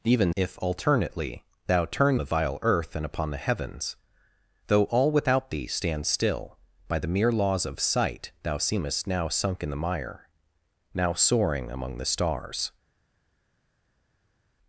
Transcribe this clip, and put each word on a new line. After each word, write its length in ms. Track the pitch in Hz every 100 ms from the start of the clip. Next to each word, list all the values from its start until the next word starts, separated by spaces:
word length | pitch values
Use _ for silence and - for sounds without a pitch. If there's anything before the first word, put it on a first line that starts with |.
Even 300 | 117 120 92
if 240 | 85 92 -
alternately 840 | 92 90 - 135 82 - 71 - _ _ -
thou 180 | 90
turn 320 | 82 - 139 131
the 80 | 69
vile 320 | 82 76 69
earth 320 | 113 92 82
and 120 | 80 76
upon 240 | - 78
the 80 | 73
heavens, 580 | - 113 62 50 - - _ _ _ _ _ _ -
though 160 | 104 101
all 260 | 120 143
without 380 | 151 131 131 -
thee 160 | 76 62
stand 400 | - 87 76 73
still, 520 | - 110 67 52 - _ _ -
by 100 | 80
the 100 | 78
mere 240 | 95 117
laws 320 | 113 98 95
of 160 | - 69
sight 520 | - 123 95 57 - _
thou 160 | 85 73
seemest 500 | - 110 73 - -
now 220 | 92 82
sunk 340 | - 101 92
in 60 | 78
the 60 | 71
mire, 520 | 82 87 60 - _ _ _ _ _ _ _
now 200 | 92 87
soaring 580 | 85 - 120 95 71 60
among 260 | 64 65 60
the 80 | 64
stars. 680 | - 85 67 - - - _ _ _ _ _ _ _ _ _ _ _ _ _ _ _ _ _ _ _